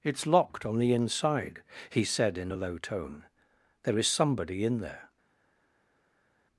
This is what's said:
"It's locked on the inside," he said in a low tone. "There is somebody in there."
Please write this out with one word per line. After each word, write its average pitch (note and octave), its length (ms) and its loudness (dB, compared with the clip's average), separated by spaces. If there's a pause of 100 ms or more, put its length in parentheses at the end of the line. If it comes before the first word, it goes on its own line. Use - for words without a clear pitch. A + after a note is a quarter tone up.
"It's D3 220 -2
locked D#3+ 400 4
on A2 140 0
the A#2+ 140 4
inside," A#2+ 680 0 (300)
he A#2 120 2
said G2+ 360 0
in F#2 120 -6
a F#2+ 60 -4
low F#2 240 -4
tone. D2 520 -8 (560)
"There A2 140 0
is A2 120 0
somebody G2+ 560 0
in A#2 140 0
there." - 320 -10 (1500)